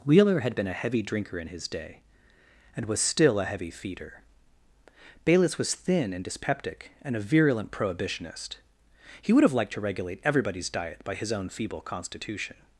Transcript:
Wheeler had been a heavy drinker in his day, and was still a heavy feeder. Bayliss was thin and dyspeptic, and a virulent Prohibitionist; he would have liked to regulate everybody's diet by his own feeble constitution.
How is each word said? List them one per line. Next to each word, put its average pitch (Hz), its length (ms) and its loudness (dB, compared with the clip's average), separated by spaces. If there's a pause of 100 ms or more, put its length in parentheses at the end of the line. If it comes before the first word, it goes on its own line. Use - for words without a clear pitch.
Wheeler 185 360 6
had 113 160 -2
been 101 120 0
a 92 60 -2
heavy 117 280 -2
drinker 98 380 -4
in 82 100 -10
his 85 200 -10
day, 80 320 -10 (760)
and 110 120 -6
was 107 140 -2
still 135 380 4
a 95 60 0
heavy 90 260 -6
feeder. - 520 -12 (1000)
Bayliss 170 340 4
was - 160 -2
thin 156 380 0
and 92 120 -8
dyspeptic, - 680 -6 (100)
and 135 120 -6
a 110 60 -2
virulent 113 500 2
Prohibitionist; - 880 -6 (640)
he - 120 0
would 277 100 8
have 240 100 6
liked 117 220 0
to 107 60 -6
regulate 95 440 -4
everybody's 113 460 0
diet 85 340 -6
by 98 100 -6
his 107 180 -6
own 95 180 -4
feeble 95 320 -8
constitution. - 760 -10 (220)